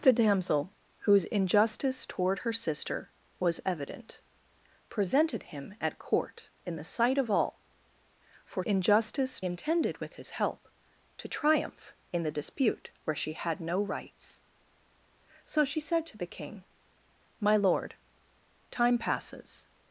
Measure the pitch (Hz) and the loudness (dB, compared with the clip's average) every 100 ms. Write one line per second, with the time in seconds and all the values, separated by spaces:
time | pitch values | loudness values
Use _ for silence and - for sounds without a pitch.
0 | 262 226 220 196 175 147 165 _ _ _ | 6 6 4 2 2 0 0 _ _ _
1 | - 202 - - 185 208 226 - 269 262 | 4 4 4 0 4 4 4 2 0 0
2 | - - 185 190 233 220 - 147 - 147 | -4 -2 0 0 -2 0 0 0 -2 -4
3 | - _ _ _ 180 165 - 165 143 - | -8 _ _ _ 0 0 -2 -4 -6 -10
4 | - - _ _ _ _ _ _ _ - | -14 -18 _ _ _ _ _ _ _ -2
5 | 185 269 320 - - 143 139 196 160 - | 2 2 2 -2 -8 -10 -10 -4 -4 -4
6 | - 190 - - - _ - 165 165 - | 0 0 0 -10 -20 _ -8 -4 -2 2
7 | 240 269 226 190 135 _ _ _ _ _ | 2 2 2 2 2 _ _ _ _ _
8 | _ _ _ - - - 180 196 180 208 | _ _ _ -20 -8 -6 0 2 4 4
9 | 220 - 262 - 180 175 - 339 233 156 | 4 0 -2 -2 -4 -4 0 0 0 -2
10 | 151 - - - 196 - _ _ _ _ | -8 -6 -6 -2 -2 -2 _ _ _ _
11 | _ - 190 - 294 311 151 - - - | _ -14 -10 -2 2 2 0 -10 -20 -20
12 | _ 170 160 151 - - 254 - - _ | _ -2 -2 -2 -6 0 0 0 -10 _
13 | - 151 - 156 170 160 165 185 202 135 | -6 -4 -4 -4 -4 -4 -2 -2 -2 -6
14 | - _ - - _ _ _ _ _ _ | -8 _ -4 -4 _ _ _ _ _ _
15 | _ _ _ - - 302 285 311 - 330 | _ _ _ -20 -4 0 0 0 0 -2
16 | 330 - 175 - 143 202 - _ _ _ | -2 -8 -10 -8 -10 -12 -18 _ _ _
17 | _ _ _ _ 208 214 196 151 98 - | _ _ _ _ 2 4 4 2 -2 -14
18 | _ _ _ _ _ _ _ - 240 240 | _ _ _ _ _ _ _ 0 2 2
19 | 190 131 - - - - - _ _ | 0 -2 -2 -6 -6 -8 -8 _ _